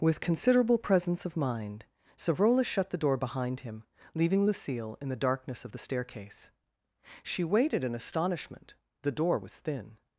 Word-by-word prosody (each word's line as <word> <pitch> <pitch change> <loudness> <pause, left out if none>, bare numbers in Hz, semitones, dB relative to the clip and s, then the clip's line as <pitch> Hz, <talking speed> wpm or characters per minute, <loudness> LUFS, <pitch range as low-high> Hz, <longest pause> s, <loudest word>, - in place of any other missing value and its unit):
With 160 -1 +3
considerable 240 +7 +4
presence 180 -4 +2
of 170 -2 -5
mind 110 -7 -3 0.3
Savrola 220 - +4
shut 195 -4 0
the 180 - -3
door 145 -5 +2
behind 130 0 -3
him, 110 -4 -11 0.3
leaving 190 +5 +3
Lucile 120 - -2
in 135 - -5
the 130 - -3
darkness 130 -2 -2
of - - -13
the - - -10
staircase. 125 -6 -7 0.7
She 180 - -1
waited 215 - +2
in 120 -2 -2
astonishment; 160 +7 -4 0.3
the 145 - 0
door 165 +5 +2
was - - -12
thin. 135 -9 -6
155 Hz, 160 wpm, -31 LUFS, 125-180 Hz, 0.7 s, considerable